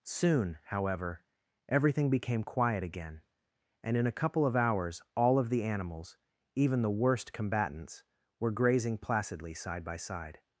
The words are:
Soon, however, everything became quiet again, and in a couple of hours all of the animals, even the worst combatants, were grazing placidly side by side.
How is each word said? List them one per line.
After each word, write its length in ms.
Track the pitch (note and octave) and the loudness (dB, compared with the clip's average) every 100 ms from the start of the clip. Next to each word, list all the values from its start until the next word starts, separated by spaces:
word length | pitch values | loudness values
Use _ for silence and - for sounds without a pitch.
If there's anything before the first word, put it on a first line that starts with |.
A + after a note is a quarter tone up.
Soon, 540 | - - F3 D3+ F#2 D#2 | -10 0 4 4 2 -4
however, 580 | - G2+ G2 F2+ F2+ F2 _ _ _ _ - | -6 -2 -2 -2 -4 -6 _ _ _ _ 0
everything 400 | C#3 D3 C#3+ C#3+ | 4 4 2 2
became 340 | C3 - A#2 | 0 0 -2
quiet 400 | G#2+ - A#2+ G#2 | -2 0 0 0
again, 380 | F2 F2 D#2+ D#2 _ _ _ _ _ _ | -4 -8 -10 -14 _ _ _ _ _ _
and 120 | A2+ | -2
in 100 | A#2+ | 0
a 60 | A#2+ | 0
couple 340 | - D#3+ D#3 | 0 -2 2
of 100 | C#3+ | 2
hours 460 | A#2+ A#2 G#2 F2 E2+ _ | 4 2 2 -2 -6 _
all 240 | - A#2+ C3+ | 2 4 4
of 100 | A#2 | 2
the 140 | A#2+ | 0
animals, 540 | A2 G#2 F2 E2 F2 - _ _ _ | 0 -4 -4 -8 -12 -20 _ _ _
even 260 | - C#3+ B2+ | 0 2 2
the 80 | A2 | 2
worst 420 | G#2 B2+ B2 - | 2 2 2 -4
combatants, 720 | - G#2+ G#2+ F2+ D2+ D#2+ - _ _ _ _ | -6 -2 0 0 -4 -12 -16 _ _ _ _
were 120 | A#2 | -4
grazing 460 | G#2+ B2 B2+ A#2 A2 | 2 4 4 0 -4
placidly 560 | - A2 G2 E2 E2 | 0 -2 -2 -8 -10
side 300 | D#2+ F#2 F2 | -10 -8 -8
by 120 | E2+ | -8
side. 460 | F2 - F2+ D#2 D2+ _ _ | -10 -8 -8 -10 -14 _ _